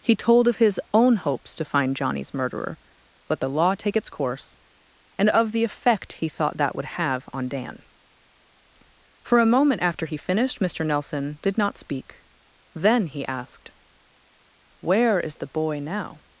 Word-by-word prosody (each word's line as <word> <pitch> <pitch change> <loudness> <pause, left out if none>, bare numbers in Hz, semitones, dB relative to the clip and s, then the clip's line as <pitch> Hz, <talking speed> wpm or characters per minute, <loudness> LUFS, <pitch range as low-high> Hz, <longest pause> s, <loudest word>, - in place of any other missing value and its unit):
He 230 - +5
told 235 +1 +5
of 240 - +3
his 215 -5 +3
own 235 +2 +6
hopes 145 -9 -4
to 160 - -4
find 140 -3 +1
Johnny's 70 - -3
murderer, - - -4 0.5
let - - 0
the 130 - -2
law 165 +7 +2
take 205 +2 -3
its 220 - 0
course, 135 -2 -5 0.6
and 205 +2 +4
of 225 0 +3
the 230 +1 +1
effect 230 -1 0
he 160 - -3
thought 155 - -2
that - - 0
would - - -7
have 130 -1 -2
on 130 -1 -4
Dan. 130 -1 -8 1.4
For 240 -1 +4
a 230 -1 +5
moment 270 -3 +4
after 170 -2 0
he 155 - -5
finished, 215 - -1
Mister 180 -5 -1
Nelson 145 -1 -2
did 195 -1 0
not 205 -2 0
speak. 135 -2 -8 0.6
Then 210 +6 +3
he 145 -3 -7
asked, 130 -1 -8 1.1
"Where 210 +2 +3
is 155 -3 -5
the - - -8
boy 155 +1 -2
now?" 170 +9 -6
175 Hz, 170 wpm, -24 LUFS, 145-225 Hz, 1.4 s, own